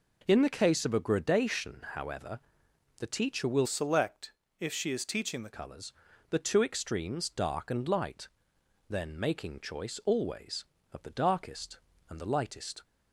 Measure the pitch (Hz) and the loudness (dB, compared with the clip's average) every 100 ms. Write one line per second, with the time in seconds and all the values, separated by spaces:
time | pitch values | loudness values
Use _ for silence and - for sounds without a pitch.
0 | _ _ - 214 277 - 185 160 135 110 | _ _ 6 6 6 4 4 4 4 2
1 | - 101 90 190 247 - - 67 - - | 4 4 6 4 4 -2 -6 -12 -10 -8
2 | 71 71 76 117 _ _ _ _ _ _ | -6 -8 -8 -10 _ _ _ _ _ _
3 | 117 - 254 - 131 135 127 - 147 160 | -8 -2 -2 0 2 2 2 0 2 4
4 | 110 _ - _ _ _ 165 - 156 127 | 2 _ -20 _ _ _ -6 -4 -2 -2
5 | - 214 220 131 107 - 67 69 - _ | -2 -4 -4 -6 -8 -10 -12 -12 -16 _
6 | _ - _ 165 - 202 247 - - 104 | _ -20 _ -2 4 4 4 0 -2 -2
7 | 85 147 - - 87 73 - 123 123 196 | -2 -4 -4 -2 0 -2 -2 -2 0 0
8 | 92 - - _ _ _ _ _ _ 98 | 0 -8 -18 _ _ _ _ _ _ -4
9 | 80 85 123 160 85 69 - 73 120 - | -4 -2 -2 -2 -6 -8 -8 -8 -6 -4
10 | - 233 120 - - - - _ _ - | 0 2 0 -6 -8 -10 -10 _ _ -14
11 | - 78 165 190 - 69 - - _ _ | -10 0 2 2 -4 -12 -14 -16 _ _
12 | _ 82 85 143 123 - - - _ _ | _ -8 -2 -2 -2 -8 -12 -14 _ _
13 | _ | _